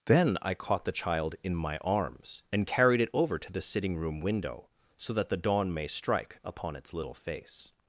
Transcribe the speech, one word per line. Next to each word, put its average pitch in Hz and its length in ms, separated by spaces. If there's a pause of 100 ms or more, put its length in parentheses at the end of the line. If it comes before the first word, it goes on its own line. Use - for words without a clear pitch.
Then 147 360
I 95 120
caught - 320
the 95 60
child 80 520
in 92 100
my 78 240
arms 90 760
and 101 140
carried 123 340
it 113 120
over 131 260
to - 140
the 90 100
sitting 95 340
room 80 240
window 85 480 (280)
so - 180
that 104 160
the 98 60
dawn 101 360
may 76 160
strike - 560
upon 85 320
its - 180
little 73 200
face. - 580 (160)